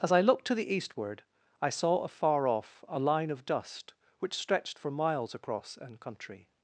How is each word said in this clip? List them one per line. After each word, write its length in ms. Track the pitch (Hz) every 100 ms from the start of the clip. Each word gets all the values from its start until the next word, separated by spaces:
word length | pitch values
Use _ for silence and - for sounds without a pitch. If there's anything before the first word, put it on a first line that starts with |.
As 80 | 170
I 100 | 180
looked 240 | 208 262
to 100 | -
the 180 | 226 -
eastward 480 | 190 - - 104 107 _ _ _ _
I 80 | 143
saw 340 | - 165 180
afar 440 | - - 156 147 131
off 360 | 110 - - -
a 80 | 151
line 320 | 139 156 160
of 160 | 139
dust 480 | 127 143 - - - _ _ _
which 140 | 185
stretched 440 | - - 190 - -
for 120 | 147
miles 440 | 139 160 147 117
across 440 | 123 - 107 - -
an 180 | 123 110
country. 500 | 127 107 - 98 92 _